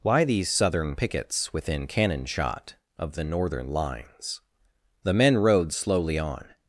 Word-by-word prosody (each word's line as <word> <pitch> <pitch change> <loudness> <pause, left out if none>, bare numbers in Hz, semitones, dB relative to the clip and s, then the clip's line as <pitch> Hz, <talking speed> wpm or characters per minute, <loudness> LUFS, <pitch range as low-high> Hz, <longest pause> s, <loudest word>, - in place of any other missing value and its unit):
Why 155 +4 +5
these 110 - 0
Southern 80 -5 +2
pickets - - -2
within 80 -3 -4
cannon 85 -5 0
shot - - -4 0.2
of 80 -1 -7
the 80 - -4
Northern 80 -5 -3
lines? 70 -4 -6 0.6
The 90 - +1
men 130 +3 +7
rode 100 -7 +4
slowly 85 -5 0
on. 75 -5 -6
80 Hz, 145 wpm, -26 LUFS, 75-95 Hz, 0.6 s, men